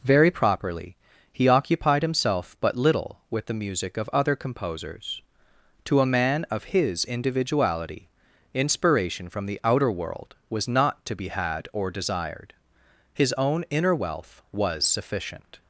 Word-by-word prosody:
Very 145 +6 +7
properly, 90 - -1 0.4
he 130 - +2
occupied 145 +3 +4
himself 160 - 0
but - - +1
little 155 +6 +1
with 110 -1 -4
the 115 - -5
music 100 -4 -4
of 110 - -4
other 140 +1 +3
composers. 90 - -7 0.6
To 140 - +4
a 135 - +5
man 130 +4 +2
of - - -4
his 135 - +1
individuality, 125 - -1 0.4
inspiration 135 - +2
from 100 +2 -6
the 100 0 -6
outer 125 +2 +4
world 90 -4 -8
was 110 -2 -2
not 130 +4 +2
to - - -5
be - - -8
had - - -4
or 100 -3 -3
desired. 90 -4 -5 0.6
His 140 -3 +2
own 145 +6 0
inner 170 +5 +3
wealth 85 - -7
was - - +1
sufficient. - - -2
125 Hz, 140 wpm, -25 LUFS, 95-145 Hz, 0.6 s, Very